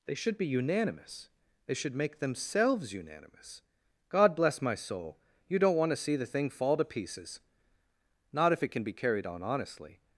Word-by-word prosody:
"They - - -4
should 225 -3 -2
be 190 - 0
unanimous. 155 - -2 0.4
They - - -2
should 150 -5 -4
make 150 +2 -3
themselves 180 - +1
unanimous. 80 -6 -14 0.5
God 200 -1 +7
bless 160 -1 +2
my 125 -4 0
soul! 85 -5 -8 0.3
You 195 - +2
don't 195 -3 +5
want 160 0 +3
to 145 - +1
see 150 +1 -1
the 125 -4 -4
thing 140 +4 -2
fall 135 +2 +1
to 155 - +2
pieces!" - - -9 0.9
"Not 165 +4 +5
if 160 - +1
it 140 - +1
can 120 -4 -4
be 110 - -5
carried 100 0 -1
on 85 0 -9
honestly." 130 +7 -6
145 Hz, 185 wpm, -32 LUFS, 125-170 Hz, 0.9 s, God